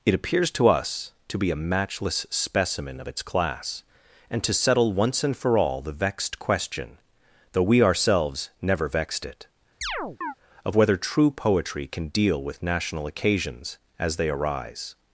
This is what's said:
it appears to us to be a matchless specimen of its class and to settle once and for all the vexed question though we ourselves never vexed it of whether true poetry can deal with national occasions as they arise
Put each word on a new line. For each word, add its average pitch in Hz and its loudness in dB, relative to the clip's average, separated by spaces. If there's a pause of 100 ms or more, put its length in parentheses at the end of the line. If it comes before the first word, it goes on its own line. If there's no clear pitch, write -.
it 98 4
appears 170 0
to 120 4
us - 2 (160)
to - -6
be 95 2
a 76 0
matchless 92 -2
specimen 71 -2
of - -10
its - -8
class - -4 (480)
and 117 -2
to 110 0
settle 123 2
once 110 0
and 143 -2
for 120 2
all 71 2
the 71 -6
vexed 92 -4
question - -4 (540)
though 92 2
we 117 6
ourselves 87 2 (140)
never 90 0
vexed 78 -4
it - -16 (1160)
of 98 0
whether 107 6
true 151 2
poetry 87 0
can 82 -6
deal 92 2
with 69 -8
national 85 -4
occasions 87 -2 (220)
as 80 -2
they 80 0
arise 69 -6 (160)